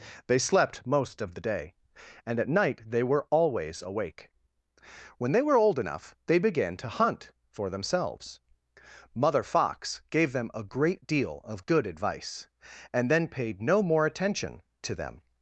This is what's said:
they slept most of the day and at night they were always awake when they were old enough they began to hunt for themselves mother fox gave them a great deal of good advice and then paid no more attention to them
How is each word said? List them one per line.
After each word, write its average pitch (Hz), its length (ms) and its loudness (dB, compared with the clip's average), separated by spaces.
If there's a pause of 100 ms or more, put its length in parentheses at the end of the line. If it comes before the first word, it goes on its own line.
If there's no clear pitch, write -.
(240)
they 127 140 4
slept - 480 2
most 135 340 -2
of 92 140 -6
the 98 60 -10
day 87 340 -6 (500)
and 117 140 -2
at 107 100 0
night 160 400 0
they 120 140 0
were 135 260 0
always 120 540 0
awake 95 480 -8 (880)
when 123 160 0
they 240 80 4
were 294 160 2
old 214 200 4
enough 87 380 -6 (100)
they 165 120 4
began 143 400 0
to 123 100 -10
hunt - 460 -2 (160)
for 101 180 -6
themselves 98 680 -4 (760)
mother 139 300 2
fox - 680 -2
gave 151 220 2
them 120 220 -4
a 113 80 -6
great 143 440 -2
deal 110 360 -2
of 104 240 -12
good 156 200 2
advice 85 600 -6 (480)
and 123 160 2
then 165 160 4
paid 113 340 -6
no 170 220 4
more 160 240 2
attention 156 560 -4 (200)
to - 120 -6
them 67 280 -8 (200)